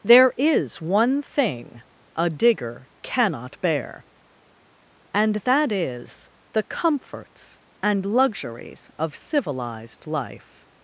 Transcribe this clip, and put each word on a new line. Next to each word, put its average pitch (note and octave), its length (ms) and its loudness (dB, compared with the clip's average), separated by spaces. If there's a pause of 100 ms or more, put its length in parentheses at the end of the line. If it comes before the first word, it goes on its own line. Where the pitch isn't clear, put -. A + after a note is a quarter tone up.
There B3 320 8
is C4 460 2
one A3 400 2
thing C3 640 -4 (320)
a E3+ 120 2
Digger C#3+ 640 0 (140)
cannot D3+ 560 -2
bear, D#3 460 -2 (1080)
and G#3+ 220 2
that B3+ 360 2
is C#3 580 -6 (240)
the G#3+ 80 2
comforts - 1000 -4 (220)
and G3 240 0
luxuries G3 920 -2
of D3+ 160 -2
civilized B2 920 -4
life. A#2+ 600 -8 (180)